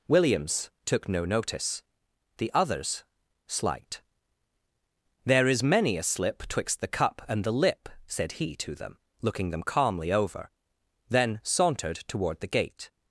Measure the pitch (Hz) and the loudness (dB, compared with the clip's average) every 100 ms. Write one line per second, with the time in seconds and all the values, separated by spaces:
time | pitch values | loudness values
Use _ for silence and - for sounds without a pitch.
0 | - 165 160 90 76 - - _ - 123 | 6 6 6 2 0 -4 -6 _ -2 -2
1 | - 90 87 110 107 - - - _ _ | 0 -2 2 0 -2 -6 -6 -6 _ _
2 | _ _ _ - 113 - 175 76 - - | _ _ _ -6 0 2 2 -2 -4 -8
3 | _ _ _ _ _ - 104 67 _ - | _ _ _ _ _ -2 -2 -2 _ -14
4 | _ _ _ _ _ _ _ _ _ _ | _ _ _ _ _ _ _ _ _ _
5 | _ _ 120 131 127 127 131 208 175 85 | _ _ 2 4 6 4 4 4 2 0
6 | - - 92 - - - - - 104 - | -2 0 -2 -2 -4 -4 -2 -4 -4 0
7 | 139 - - 107 110 120 180 - - - | 0 0 -4 -2 0 2 2 0 -16 -20
8 | - - 80 - 160 143 - 73 - - | -12 -6 -4 -4 -6 -6 -8 -8 -12 -14
9 | _ _ 113 - 92 82 - 151 127 92 | _ _ -4 -2 -4 -2 0 2 2 0
10 | 80 104 98 - - _ _ _ _ _ | 0 2 0 -4 -14 _ _ _ _ _
11 | _ 123 120 107 - - 180 139 80 85 | _ 0 2 -2 -4 2 2 2 -4 -6
12 | - 107 87 80 98 123 82 - - _ | -6 -2 -2 -4 -2 -2 -2 -8 -20 _
13 | _ | _